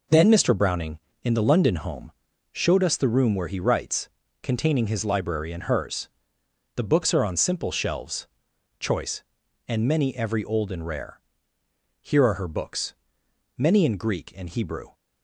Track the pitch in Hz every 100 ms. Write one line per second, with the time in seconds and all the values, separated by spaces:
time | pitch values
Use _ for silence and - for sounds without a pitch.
0 | _ 156 196 214 - 98 98 87 80 80
1 | _ _ 120 113 107 170 147 85 80 67
2 | 60 _ _ _ _ - - 185 180 -
3 | 123 123 123 101 82 92 95 107 - -
4 | - _ _ _ - 131 160 139 110 107
5 | 104 98 87 78 80 85 - 113 64 -
6 | - _ _ _ _ _ _ - 101 160
7 | - 156 104 90 - 180 92 - 98 73
8 | 62 - - _ _ _ _ _ - 92
9 | 69 - _ _ _ _ - 113 117 156
10 | 135 123 113 110 - 110 101 87 82 76
11 | 53 - _ _ _ _ _ _ _ _
12 | - 147 123 92 90 82 73 - - _
13 | _ _ _ _ _ - 143 208 156 95
14 | 113 90 - 95 87 117 90 80 58 _
15 | _ _